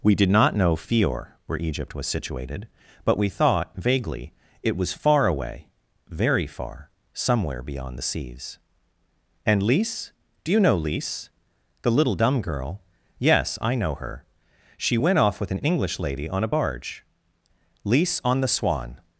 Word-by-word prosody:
We 105 -1 +6
did 100 -2 +4
not 105 +3 +6
know 90 -5 +3
fior 105 - -1
where - - -4
Egypt 80 -3 -5
was - - -5
situated, 65 0 -5 0.4
but - - +3
we 100 -1 +1
thought, 95 - +2
vaguely, 125 +5 -1 0.3
it - - +1
was 90 0 -1
far 150 -2 +4
away, 65 -7 -4 0.4
very - - +1
far, - - -11 0.2
somewhere 85 - 0
beyond 65 -2 -8
the 65 +2 -3
seas. 65 -3 -6 0.9
"And 105 -2 +4
Lise? 185 - 0 0.3
Do 170 - +1
you 220 - +6
know 180 - +5
Lise?" 75 -2 -4 0.5
"The 120 - +2
little 150 +7 +3
dumb 125 +3 +2
girl? 80 +2 -6 0.4
Yes, - - +3
I 115 +3 +1
know 90 - -1
her! - - -10 0.5
She 120 - +1
went 165 +11 +3
off 105 -3 +3
with 100 - -4
an 95 +8 -3
English 155 - +1
lady 70 +3 -4
on 95 +3 -1
a 110 - -2
barge." 70 - -3 0.8
Lise 145 - +2
on 125 +1 +2
the 130 - +1
Swan! - - -1
100 Hz, 160 wpm, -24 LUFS, 75-125 Hz, 0.9 s, We